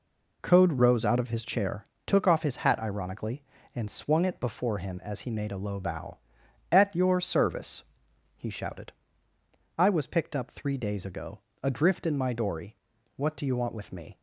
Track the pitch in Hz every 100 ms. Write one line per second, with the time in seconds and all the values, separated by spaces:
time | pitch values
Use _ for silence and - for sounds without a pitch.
0 | _ _ _ _ - 180 185 131 123 123
1 | 110 120 117 113 - 120 98 92 - _
2 | - 196 190 165 151 - - 113 113 101
3 | 92 92 107 135 _ _ _ - 107 -
4 | - 156 185 175 123 - 120 101 92 90
5 | 87 104 - 110 104 98 101 101 90 82
6 | - - _ _ _ _ _ 180 202 170
7 | 185 180 - 156 104 82 - - - _
8 | _ _ _ _ 113 - 90 - 107 _
9 | _ _ _ _ _ _ _ - 190 180
10 | - 170 - 139 123 - 143 135 107 104
11 | 95 82 80 - _ _ 139 120 170 180
12 | 170 147 127 117 104 82 95 _ _ _
13 | _ - 147 151 139 123 120 110 - 92
14 | 82 -